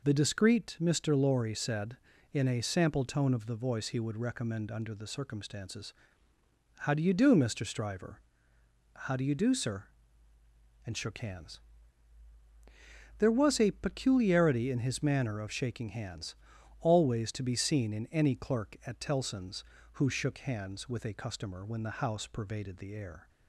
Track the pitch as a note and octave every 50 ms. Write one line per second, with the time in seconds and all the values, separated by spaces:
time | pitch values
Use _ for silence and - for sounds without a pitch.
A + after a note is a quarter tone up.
0 | - C#3+ C#3+ C#3+ D3 - - - G#3 A3 A#3+ A3 - - - - E3 E3+ D#3 -
1 | - D#3+ D3 C3+ C#3 C#3 C3+ B2 A#2 A2 G#2 - - - A2+ G#2 G#2 A2+ B2 _
2 | _ _ _ - _ _ - D3 C3 C3 B2 A#2+ A2 - - F#3 E3+ D#3 - C#3+
3 | C3 - - D3+ C#3 C3 B2+ A#2 G#2+ A2+ A#2+ G#2+ B2+ C3 A#2+ A2 - - - A#2+
4 | A2+ A2+ G#2 A2 A#2+ A#2+ - - A#2+ A2+ A2+ A2 G#2+ G#2 A2 A2 A2 G#2+ A2 G2+
5 | A2 G2+ - - - - A2 G#2 G2 - - G#2 F#2+ F2+ - G#2 G2+ - _ _
6 | _ _ _ _ _ _ _ _ _ _ _ _ _ _ _ - - D3+ D3 D3+
7 | D#3+ F#3 G3 F3 B3+ D4 B3+ E3 B2+ A2 - - A#2 - - - A2 G#2 G2 F2+
8 | - - F#2+ - _ _ _ _ _ _ _ _ _ _ _ _ _ _ _ -
9 | - - C3 B2+ C3+ C#3 D3 C#3 G3+ B3 C4 B3+ - A#2 G2+ F#2+ - _ _ _
10 | _ _ _ _ - _ _ _ _ - _ _ - _ _ _ - B2 G#2+ -
11 | - A2+ - - - G#2 F#2 F2+ D#2 - - - - - - - - - _ _
12 | _ _ - - - - - - _ - - - - - - - - - - -
13 | - - - - G#3 A3 A3+ B3 D4 D4+ B3+ - A3 G3+ - - - F#3+ - -
14 | - C4 C4 B3+ A#3 F#3+ E3+ F3 E3+ D#3 B2 A#2 A#2 C3+ B2+ A#2+ A2 C3 B2 -
15 | - D3+ C#3+ C#3 B2+ A2 G#2 G#2+ G#2+ G2+ - - C3+ A#2+ - - A#2+ G#2+ G2+ A#2
16 | G#2+ F#2 F2 D#2+ F2 - - - - - - - - - - - - E3 E3+ F3
17 | E3 C3 A#2+ A2+ A2+ G#2+ - - C3 B2+ B2 A2 - - E3 C#3 A#2 G#2+ G#2+ G#2+
18 | A2+ - - D#3 D3+ C#3+ B2 - - - C#3 A#2 G2+ - - - - - A#2 _
19 | - - D3 C3+ B2 - - G2 F2+ F#2 G2 - - - - - - - - -
20 | D3 C3 - - - C3+ - - - C3 B2 G#2 G2 F#2+ G2 - - - B2 A2
21 | - A2+ G2 - - A#2+ - - - G2+ F#2 F2+ F#2+ G#2 A2+ A2+ A2 A2 - -
22 | D3 A#2+ G#2+ G#2 - - - - A2 F#2+ A2 G#2+ G2+ G2 F2+ F#2 G2 G2 G#2 G#2+
23 | G#2 F2+ D#2+ F2 - _ _ _ _